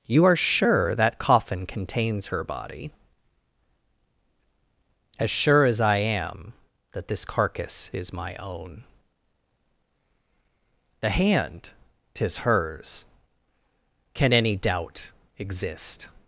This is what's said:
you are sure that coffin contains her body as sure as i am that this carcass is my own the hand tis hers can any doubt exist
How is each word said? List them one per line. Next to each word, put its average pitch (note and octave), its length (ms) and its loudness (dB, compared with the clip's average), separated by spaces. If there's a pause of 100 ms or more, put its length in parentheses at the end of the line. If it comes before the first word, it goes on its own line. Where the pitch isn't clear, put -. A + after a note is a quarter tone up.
you D3 200 6
are F3+ 100 6
sure B2+ 600 2
that A2+ 240 2
coffin G2 460 2
contains G#2 640 -4
her F2 160 -4
body D2 480 -10 (2250)
as A2 100 0
sure D3 360 4
as A2+ 140 2
i G#2+ 180 4
am F2 560 -4 (400)
that F#2+ 140 -10
this - 180 -2
carcass - 720 -2
is F#2 200 -6
my F2+ 240 -8
own F2+ 480 -12 (2250)
the A2 100 0
hand A#2 600 0 (420)
tis - 260 0
hers E2 680 -2 (1080)
can C3 200 2
any A2+ 240 4
doubt - 560 -4 (240)
exist F#2 720 -4 (200)